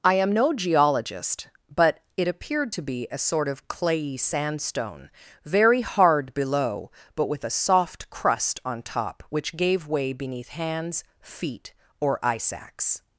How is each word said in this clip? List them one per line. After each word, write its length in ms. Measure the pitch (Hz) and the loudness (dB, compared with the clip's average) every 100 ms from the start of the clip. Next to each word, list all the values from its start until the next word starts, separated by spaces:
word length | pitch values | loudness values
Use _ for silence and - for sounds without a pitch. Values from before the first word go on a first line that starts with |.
I 120 | 185 | 4
am 160 | 190 196 | 4 2
no 200 | 208 277 | 2 2
geologist, 960 | 269 180 156 147 135 113 95 - - - _ _ | 0 2 6 6 4 -4 -8 -8 -8 -10 _ _
but 260 | - 165 - _ - | 4 4 4 _ -2
it 100 | 180 | -2
appeared 460 | 175 - 294 269 | -2 -4 -2 -2
to 100 | - | -4
be 280 | 139 123 120 | -6 -6 -6
a 60 | - | -4
sort 320 | - 165 143 | -2 0 0
of 180 | 135 _ | -4 _
clayey 500 | - 175 165 147 131 | -2 0 0 -2 -4
sandstone, 920 | - 151 151 151 - - 113 78 135 _ - - | -4 -2 -2 -4 -6 -4 -6 -8 -18 _ -20 -20
very 380 | 151 190 220 254 | -2 4 6 4
hard 520 | 220 - 180 151 135 | 0 6 6 6 0
below, 560 | 143 135 143 127 101 87 - - - | -4 0 0 0 -2 -10 -18 -10 -4
but 100 | 120 | -2
with 160 | 143 | -2
a 60 | 120 | -4
soft 600 | - - 185 175 - - | -4 4 4 2 -8 -16
crust 520 | - 180 120 - - | -2 0 0 -2 -6
on 180 | 127 117 | -8 -8
top, 440 | - 123 104 - - | -4 -4 -4 -8 -6
which 260 | 151 - 160 | -6 -4 -2
gave 300 | 180 185 151 | 0 0 0
way 260 | 151 135 | -2 -2
beneath 360 | 131 135 123 - | -4 -6 -8 -8
hands, 540 | 160 160 160 165 165 - _ | -6 -4 -4 -4 -8 -12 _
feet, 520 | - - - 120 - _ _ _ | -20 -8 -6 -6 -14 _ _ _
or 180 | 143 135 | -2 0
ice 300 | 123 113 - | 0 -2 -6
axe. 520 | - - - - - _ | -8 -14 -8 -6 -6 _